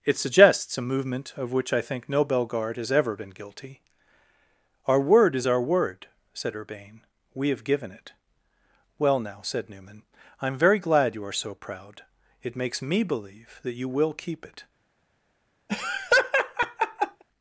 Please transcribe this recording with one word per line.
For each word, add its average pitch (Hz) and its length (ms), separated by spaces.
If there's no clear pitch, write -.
"It 139 140
suggests - 600
a 127 60
movement 131 540
of 127 140
which 131 200
I 123 100
think 127 280
no 143 160
Bellegarde 117 540
has 113 120
ever 131 240
been 98 140
guilty." 104 520
"Our 135 120
word 170 360
is 127 120
our 123 160
word," 131 460
said 113 220
Urbain. 107 460
"We 139 160
have 117 160
given 135 260
it." - 220
"Well, 139 220
now," 104 220
said 104 280
Newman, 98 340
"I 135 60
am 131 100
very 185 220
glad 143 380
you 104 100
are 98 80
so 101 220
proud. 101 480
It 120 140
makes 127 260
me 180 220
believe 110 580
that 123 100
you 123 160
will 147 240
keep - 340
it." - 200